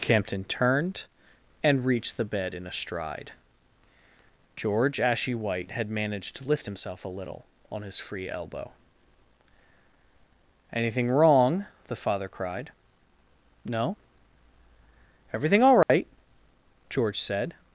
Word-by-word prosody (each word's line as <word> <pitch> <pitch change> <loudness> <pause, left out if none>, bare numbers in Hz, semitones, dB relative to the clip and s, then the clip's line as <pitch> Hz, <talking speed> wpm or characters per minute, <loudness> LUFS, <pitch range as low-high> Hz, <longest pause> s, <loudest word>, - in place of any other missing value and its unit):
Campton 100 -4 +2
turned 140 +9 +1 0.6
and 140 -4 +4
reached 125 -3 0
the 115 - -1
bed 95 -3 -4
in 90 0 -10
a 90 - -10
stride. 80 -4 -5 1.2
George, 115 +6 +1
ashy 125 0 +2
white, 95 -5 -4
had 115 -3 -4
managed 105 -3 -4
to 135 - -11
lift 150 -7 0
himself 95 -2 -8
a 95 - -7
little 95 0 -11 0.3
on 110 - -7
his 100 -2 -7
free 95 -3 -7
elbow. - - -9 2.0
"Anything 115 +1 0
wrong?" 150 +5 +6 0.2
the 120 - -5
father 100 -2 -2
cried. 90 -1 -7 0.9
"No; - - -2 1.4
everything 200 - +4
all 265 0 +10
right," - - +6 0.8
George - - 0
said. - - -2
110 Hz, 115 wpm, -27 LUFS, 95-130 Hz, 2.0 s, all